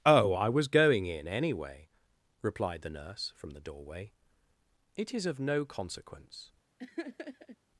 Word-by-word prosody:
"Oh, 130 -11 +9
I 95 +3 +2
was 140 +4 +2
going 150 -11 +6
in, 85 -2 -7
anyway," 70 +3 -4 0.5
replied 85 -3 -4
the 85 - -9
nurse, 75 -1 -8
from 75 - -14
the 75 - -17
doorway. 75 +8 -13 0.8
"It 210 +3 -5
is 225 -7 -3
of 160 -6 -3
no 145 +1 0
consequence." 95 -9 -12
100 Hz, 130 wpm, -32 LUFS, -, 0.8 s, Oh